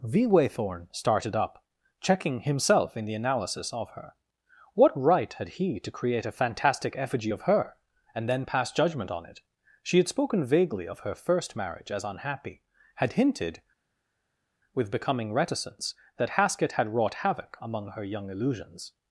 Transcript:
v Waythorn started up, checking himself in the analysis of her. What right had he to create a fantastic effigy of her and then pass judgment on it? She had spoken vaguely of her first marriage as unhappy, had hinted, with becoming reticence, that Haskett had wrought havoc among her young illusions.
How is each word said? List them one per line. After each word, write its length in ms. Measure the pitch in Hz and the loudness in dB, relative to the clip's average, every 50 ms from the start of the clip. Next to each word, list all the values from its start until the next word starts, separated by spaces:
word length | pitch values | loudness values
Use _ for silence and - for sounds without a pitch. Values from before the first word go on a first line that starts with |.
| 127 | -6
v 220 | 113 120 208 254 | 2 2 2 4
Waythorn 600 | 233 196 170 139 120 - - 110 95 90 85 87 - | 6 6 6 6 4 0 -2 -2 -2 -4 -6 -10 -12
started 440 | - - - 123 110 98 - 110 98 | -12 -2 2 4 4 4 2 0 0
up, 280 | 110 95 - - - _ _ _ _ _ _ _ _ | 0 0 -2 -4 -18 _ _ _ _ _ _ _ _
checking 400 | - - 190 185 - 170 127 120 | 2 2 2 2 2 -2 -2 0
himself 580 | - 147 147 135 - - 208 170 92 - - | 0 0 0 0 4 6 6 6 4 2 -2
in 80 | 117 110 | -6 -6
the 80 | 104 110 | -4 -4
analysis 580 | 110 117 127 135 120 95 - - - - - | -2 0 0 0 0 -2 -4 -6 -8 -8 -6
of 180 | - 117 110 - | -6 -6 -6 -6
her. 220 | - - - - _ _ _ _ _ _ _ _ _ - - _ _ | -10 -16 -16 -16 _ _ _ _ _ _ _ _ _ -20 -20 _ _
What 180 | - 262 311 - | 6 6 6 6
right 360 | 143 131 151 180 165 113 - - | 4 4 6 6 6 2 -2 -4
had 160 | - 107 82 | -8 -8 -8
he 300 | - - 185 190 120 92 | -4 -2 -2 -2 -2 -4
to 120 | - 107 | -6 -8
create 340 | - - - 123 120 117 104 | -8 -2 -2 0 0 0 -2
a 60 | 113 | -6
fantastic 640 | - - 131 117 101 - - 143 131 - - 120 - | -2 -2 -2 -2 0 2 2 2 2 2 -4 -6 -4
effigy 360 | 135 135 127 - 123 110 107 | -4 -4 -2 -2 -2 0 -2
of 140 | 104 95 - | -4 -2 2
her 320 | - 202 196 - - - _ _ _ _ _ _ _ _ | 2 2 2 2 -2 -10 _ _ _ _ _ _ _ _
and 140 | 113 113 113 | -6 -2 -2
then 160 | 127 131 135 | -2 -2 -2
pass 260 | - - 131 123 - | -2 -2 -2 -2 0
judgment 400 | - - 151 175 160 127 98 - | 0 2 2 2 0 -4 -6 -6
on 140 | 87 85 82 | -6 -8 -8
it? 160 | - - - _ _ _ _ _ _ _ _ _ | -12 -20 -20 _ _ _ _ _ _ _ _ _
She 140 | - - | 4 4
had 120 | 180 180 - | 4 4 4
spoken 360 | - - 285 - - 190 143 | 0 -2 0 2 2 0 2
vaguely 420 | 117 139 170 185 131 113 95 85 | 4 4 4 4 2 -2 -6 -6
of 140 | 85 90 - | -8 -10 -8
her 140 | - 104 92 | -6 -8 -8
first 400 | - - - 175 180 - - - | -6 0 0 0 0 0 -6 -8
marriage 360 | 113 98 87 82 85 - - | -6 -6 -6 -8 -12 -8 -6
as 140 | 104 101 98 | -6 -6 -6
unhappy, 580 | 104 95 90 - 139 143 - - 92 92 _ _ _ _ _ _ _ _ | -6 -10 -8 -8 -8 -8 -8 -10 -14 -14 _ _ _ _ _ _ _ _
had 160 | - 131 123 - | -2 -2 0 2
hinted, 480 | 185 254 285 - - - 82 82 - _ _ _ _ _ _ _ _ _ _ _ _ _ _ _ _ _ _ _ _ _ _ _ | 2 2 2 2 0 -4 -6 -6 -10 _ _ _ _ _ _ _ _ _ _ _ _ _ _ _ _ _ _ _ _ _ _ _
with 160 | 135 117 101 | -4 -2 -2
becoming 420 | 117 117 - - 135 120 113 107 104 | -4 -4 -2 -2 -2 -2 -2 -2 0
reticence, 640 | 131 170 - 120 - - - - _ - - - _ _ _ _ | 0 0 0 -2 -6 -6 -10 -12 _ -10 -10 -10 _ _ _ _
that 140 | - 123 117 | -4 -4 0
Haskett 420 | - - 180 185 - - 175 - - | 2 2 2 2 2 -2 -2 -2 0
had 200 | - 120 107 107 | 0 -2 0 2
wrought 220 | 120 110 98 - | 0 0 0 -2
havoc 420 | - - 196 - - - _ - - | -2 -2 -2 -2 -2 -8 _ -18 -12
among 300 | 120 113 113 107 101 101 | -10 -8 -8 -8 -8 -8
her 120 | 98 110 104 | -10 -10 -8
young 260 | 98 104 104 101 95 | -6 -6 -8 -8 -8
illusions. 640 | 95 98 120 143 127 95 80 76 90 90 - - _ _ _ _ | -6 -2 -2 -2 -2 -2 -8 -14 -16 -16 -18 -18 _ _ _ _